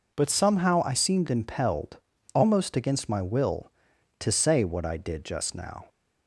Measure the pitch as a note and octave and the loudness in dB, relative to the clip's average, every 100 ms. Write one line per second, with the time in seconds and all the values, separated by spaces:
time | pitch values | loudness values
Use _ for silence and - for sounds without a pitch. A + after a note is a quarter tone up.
0 | _ - D3 - G3+ G3+ F3+ F3 - C3 | _ -2 0 4 4 4 4 2 2 0
1 | - F#3+ E3 A#2+ A2 - B2 D2+ - - | 0 0 2 -2 -2 -2 0 0 -6 -16
2 | _ _ - - A3 G2 - C3 C3 C3+ | _ _ -4 2 4 4 0 -2 -2 -4
3 | - G#2 F#2 B2 A#2 D#2+ - _ _ _ | -2 -4 -2 0 0 -2 -10 _ _ _
4 | _ _ - - D#3 D#3 F#2 F2 E2 E2 | _ _ -2 0 2 4 2 -2 -4 -4
5 | - D#2 - D#2+ - - - - - _ | -6 -8 -6 -6 -6 -8 -12 -14 -18 _
6 | _ _ | _ _